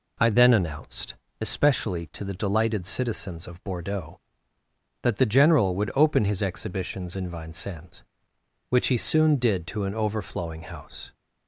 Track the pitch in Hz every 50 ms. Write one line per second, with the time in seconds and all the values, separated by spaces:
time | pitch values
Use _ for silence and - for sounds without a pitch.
0 | _ _ _ _ 117 117 104 120 123 127 123 104 87 78 73 73 - _ - -
1 | - - - _ _ _ _ _ 110 - - - 147 147 139 - - 110 92 85
2 | 85 - - - 101 98 95 - 110 98 101 110 113 113 110 98 87 - - -
3 | 120 117 104 - - 95 87 82 - - 90 90 _ 98 92 87 85 98 101 95
4 | 78 78 85 _ _ _ _ _ _ _ _ _ _ _ _ _ _ _ _ _
5 | - 123 110 - 131 110 104 135 143 165 165 127 101 95 90 95 104 - - 135
6 | 151 151 - 135 107 101 104 90 101 95 - - - 104 90 98 92 - - 95
7 | 90 87 - 98 92 90 87 82 80 82 82 - - 101 90 85 82 - - -
8 | - _ _ _ _ _ _ _ _ _ _ _ _ _ 123 127 - - 131 113
9 | - - - 156 156 156 151 127 127 117 101 90 82 - - 107 98 98 101 110
10 | 107 107 104 110 98 - - 101 87 82 80 80 85 - 87 85 - - - -
11 | - - _ _ _ _ _ _ _